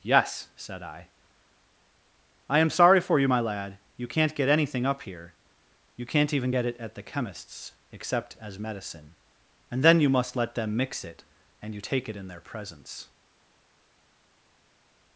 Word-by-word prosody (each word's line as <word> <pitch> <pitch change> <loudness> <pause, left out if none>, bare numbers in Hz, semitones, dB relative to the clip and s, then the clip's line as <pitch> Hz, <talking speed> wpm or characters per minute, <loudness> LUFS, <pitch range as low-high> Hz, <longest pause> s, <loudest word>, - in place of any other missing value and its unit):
'Yes,' - - +3
said - - -11
I. - - -13 1.4
'I 150 - +5
am 160 0 +5
sorry 180 +2 +8
for 175 -4 +2
you, 135 - +3
my 125 -2 +3
lad; 100 -4 -4 0.2
you 125 - -6
can't 155 +5 +1
get 140 -2 +1
anything 145 -4 +2
up 140 +1 -1
here; 85 -5 -13 0.6
you 120 0 -9
can't 150 +3 +2
even 130 -3 0
get 125 -1 0
it 120 0 -3
at 115 -3 -10
the - - -11
chemist's, - - -8 0.2
except - - -5
as 105 -3 -12
medicine, 95 -7 -9 0.5
and 130 +2 -3
then 165 +1 +9
you 145 -3 +4
must 125 -1 +1
let 120 0 -2
them 110 -2 -3
mix 130 +1 -2
it 85 0 -14 0.4
and 105 0 -9
you 105 - -9
take 130 +4 -2
it 110 - -7
in 95 -2 -11
their 85 -1 -14
presence.' 100 - -12
120 Hz, 165 wpm, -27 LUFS, 105-140 Hz, 1.4 s, then